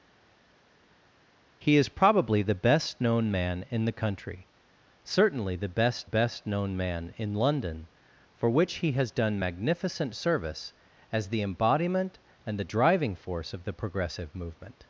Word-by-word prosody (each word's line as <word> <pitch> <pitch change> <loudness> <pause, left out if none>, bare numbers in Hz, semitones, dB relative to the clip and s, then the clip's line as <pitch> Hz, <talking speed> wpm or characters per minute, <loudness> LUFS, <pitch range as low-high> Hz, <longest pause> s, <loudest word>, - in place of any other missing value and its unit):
He 150 0 +6
is 145 - +6
probably 185 - +5
the 105 +1 0
best 120 - +3
known 115 -2 +2
man 90 -1 -2
in 115 -2 -1
the 115 - 0
country, 100 -3 -6 0.6
certainly 130 - +2
the 100 +3 -4
best 115 +6 0
best 115 0 -1
known 100 -2 -2
man 85 -2 -4
in 105 -2 -4
London, 105 - -1 0.5
for 115 - +2
which 160 +10 +3
he 160 -4 0
has 130 -3 0
done 110 -4 0
magnificent 135 - -2
service 140 - -2 0.4
as 110 -3 -2
the 115 - -1
embodiment 170 - +1 0.3
and 105 -2 -5
the - - -2
driving 140 - +3
force 85 -1 -7
of 90 -3 -10
the 100 - -5
Progressive 90 -4 -6
movement. 85 -2 -12
110 Hz, 145 wpm, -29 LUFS, 95-135 Hz, 0.6 s, He